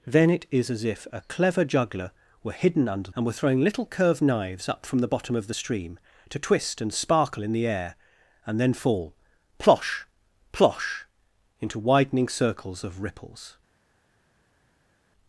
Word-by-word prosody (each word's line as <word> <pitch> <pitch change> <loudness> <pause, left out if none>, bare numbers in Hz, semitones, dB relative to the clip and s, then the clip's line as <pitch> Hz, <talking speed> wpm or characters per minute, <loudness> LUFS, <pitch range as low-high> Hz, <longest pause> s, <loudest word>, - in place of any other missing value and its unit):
Then 160 +2 +6
it 175 - +1
is 130 -2 +1
as 115 -3 -4
if 110 -5 -4
a - - -10
clever 180 0 +2
juggler 120 - -1 0.3
were - - -6
hidden 165 -9 +2
under 95 -1 -6
and 120 - -2
were 120 - -1
throwing 130 +2 +2
little 210 - +1
curved 175 -6 +2
knives 100 -10 0
up - - -4
from 130 - -1
the 125 - +2
bottom 120 - -3
of 110 -4 -3
the - - -6
stream 90 -8 -5 0.3
to - - -6
twist - - 0
and 110 -2 -4
sparkle 155 -9 +2
in 105 +1 -3
the 115 +1 0
air, 95 -6 -3 0.5
and 110 +2 -3
then 125 0 +3
fall 95 - -2 0.4
plosh, - - +4 0.5
plosh, - - +2 0.6
into 110 +1 -6
widening 130 +1 +4
circles 100 -7 -3
of 95 -1 -10
ripples. 105 - -12
120 Hz, 160 wpm, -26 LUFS, 105-140 Hz, 0.6 s, Then